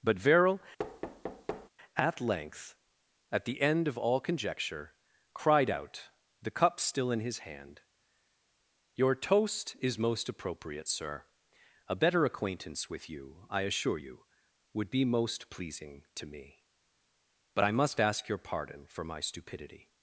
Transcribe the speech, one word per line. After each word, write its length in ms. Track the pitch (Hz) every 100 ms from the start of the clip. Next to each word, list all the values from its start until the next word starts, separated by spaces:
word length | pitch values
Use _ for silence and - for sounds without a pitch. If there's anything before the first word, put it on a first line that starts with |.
But 140 | 113 95
Verrill, 420 | 113 170 185 190 - - - - - - - - - - - _ -
at 260 | - 143 -
length 560 | 120 90 76 - - - _ _ _ _ _
at 140 | 107
the 160 | - 131
end 260 | 143 160 156
of 100 | 120
all 240 | 113 131
conjecture, 720 | - 110 101 80 - 78 73 _ _ _ _
cried 360 | - 156 151 120
out, 400 | 76 73 - - _ _ _
the 100 | -
cup 280 | - 170 -
still 320 | - - 123
in 80 | 117
his 200 | 117 113
hand: 420 | - 71 69 73 _ _ _ _ _ _ _ _ _ _ _
"Your 200 | - 131
toast 600 | 131 - 202 214 - - -
is 180 | 127 110
most 300 | 117 113 -
appropriate, 600 | - 95 82 82 73 -
sir. 380 | - 78 73 - _ _ _ - _ -
A 60 |
better 300 | 95 160 175
acquaintance 640 | 139 - 101 90 85 76 -
with 200 | 78 -
you, 380 | 76 67 78 87
I 140 | 98
assure 360 | 98 101 101 82
you, 280 | 67 64 _ _ _ _ _
would 180 | 110 104
be 140 | 131
most 440 | 131 120 117 - -
pleasing 560 | - 85 73 76 71 _
to 120 | - 73
me. 380 | 73 67 _ _ _ _ _ _ _ _ _ _
But 100 | -
I 80 | 104
must 300 | 113 147 -
ask 260 | 107 104 -
your 120 | 101
pardon 480 | - 82 73 69 69
for 180 | -
my 160 | 80 76
stupidity. 720 | - 87 - 76 73 71 _ _